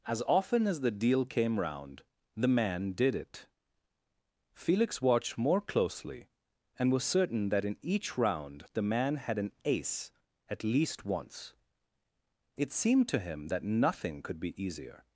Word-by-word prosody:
As 115 +1 -1
often 205 +5 +4
as 185 -8 -1
the 125 -2 +2
deal 120 +5 +2
came 115 -3 0
round, 70 -2 -6 0.3
the 115 +3 +1
man 100 -6 +1
did 130 +6 +3
it. - - -9 1.1
Felix 205 - +1
watched 125 -2 +3
more 140 - +3
closely, 205 - -3 0.5
and 125 0 +3
was 130 0 +2
certain 120 - +2
that 100 0 +1
in 105 0 -3
each 195 -1 -2
round 75 - -1
the 110 - -1
man 120 +8 +1
had 120 -5 -4
an 100 -1 -2
ace - - -1 0.4
at - - -7
least 135 +9 0
once. - - -6 1.0
It 145 +1 -2
seemed 250 +2 +4
to 135 - +1
him 80 -6 -8
that 90 +2 -3
nothing 100 -8 0
could 85 +2 -8
be 90 +3 -6
easier. 95 -4 -8
115 Hz, 155 wpm, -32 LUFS, 95-135 Hz, 1.1 s, often